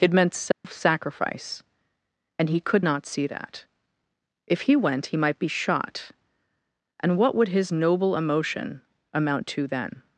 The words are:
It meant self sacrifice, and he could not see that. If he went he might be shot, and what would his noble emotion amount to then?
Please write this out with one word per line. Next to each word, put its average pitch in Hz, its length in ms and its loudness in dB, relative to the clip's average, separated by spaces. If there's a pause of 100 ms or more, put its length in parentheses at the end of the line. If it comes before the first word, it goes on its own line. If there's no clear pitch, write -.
It 180 100 4
meant 180 220 4
self - 400 -12
sacrifice, - 880 -2 (760)
and 165 100 2
he 165 100 0
could 202 240 2
not 147 240 0
see 143 220 -4
that. - 380 -12 (800)
If - 140 0
he 285 160 4
went 147 300 0
he - 100 -2
might 151 220 2
be 160 100 -2
shot, - 640 -4 (880)
and 175 160 2
what 233 180 2
would 226 140 4
his 190 200 0
noble 180 460 2
emotion 156 640 -2 (340)
amount 147 340 0
to 143 200 -4
then? 131 360 -8 (140)